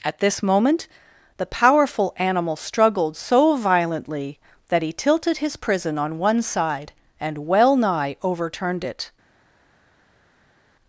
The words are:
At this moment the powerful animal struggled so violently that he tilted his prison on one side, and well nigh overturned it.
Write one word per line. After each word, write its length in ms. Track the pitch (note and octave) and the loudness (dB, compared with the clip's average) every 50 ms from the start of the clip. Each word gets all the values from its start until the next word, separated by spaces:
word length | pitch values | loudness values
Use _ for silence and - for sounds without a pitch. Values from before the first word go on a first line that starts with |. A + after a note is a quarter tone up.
| - | -4
At 140 | D3+ - | -6 -4
this 240 | _ G3+ G3+ G3 - | _ -2 0 0 0
moment 460 | - F#3+ F#3+ G3+ A3+ C4+ D#4+ E4 - _ _ - _ _ _ _ _ _ _ | 0 2 2 4 4 2 0 0 -4 _ _ -20 _ _ _ _ _ _ _
the 80 | - F#3 | -10 -8
powerful 680 | - - - A#3+ B3 C#4 D4+ C#4+ B3+ - - G3+ F#3 - | -8 -2 2 4 4 6 4 2 2 0 -2 -2 -2 -2
animal 380 | - F#3 F#3+ F#3 F3+ E3+ E3 D#3 | -2 -2 0 0 0 -2 -2 -6
struggled 600 | - - - - - A3 A3 G3+ G3 E3 D#3 D#3 | -6 -8 -8 2 4 4 4 4 2 -2 -2 -2
so 400 | - - - B3 B3 D4 D#4+ D4+ | -8 -2 2 4 4 6 4 2
violently 840 | C4 A3 G3 F#3 F3 E3+ E3 E3 D#3 - - D#3 D3 C#3 C#3 D3 _ _ _ _ _ _ _ | 2 2 2 2 2 2 0 -4 -6 -6 -8 -8 -8 -8 -8 -12 _ _ _ _ _ _ _
that 120 | F3 E3+ | -2 0
he 100 | D#3+ D#3 | 0 -2
tilted 460 | E3 - - C#4 D#4 E4 - E4+ D#4+ | -6 -2 0 2 2 2 0 -2 -2
his 200 | - D4+ D4+ - | -2 -4 -6 -6
prison 420 | - - - G3+ F3+ - E3 D3+ D3+ | -6 -4 -2 -2 -2 -2 -4 -4 -2
on 180 | D3 D3+ D#3+ | -4 -4 -4
one 240 | D#3+ F3+ G#3 A3 A#3 | -2 0 0 0 0
side, 500 | A3 - - F#3+ E3 D#3+ D3 C#3 D3+ - _ _ _ _ _ _ | -2 -2 -4 -2 -2 -2 -4 -6 -10 -16 _ _ _ _ _ _
and 260 | - D#3 D3+ D3 D3 | -8 -8 -6 -8 -2
well 300 | D#3 F#3 G3+ A#3 C4 C#4 | 0 4 4 6 6 4
nigh 400 | B3+ A3+ G3+ F3 D#3 C#3+ C#3+ - _ - | 4 2 2 0 0 -2 -4 -6 _ -4
overturned 600 | F#3 F3+ E3 E3+ E3 - - F#3+ F3+ F3+ F3 - | -4 -2 -2 -4 -6 -6 -6 -4 -4 -4 -4 -6
it. 280 | B2+ - - - - _ _ _ _ _ _ _ _ _ _ _ _ _ _ _ _ _ _ _ _ _ _ _ _ _ _ _ _ _ _ _ _ _ _ _ | -8 -8 -10 -14 -14 _ _ _ _ _ _ _ _ _ _ _ _ _ _ _ _ _ _ _ _ _ _ _ _ _ _ _ _ _ _ _ _ _ _ _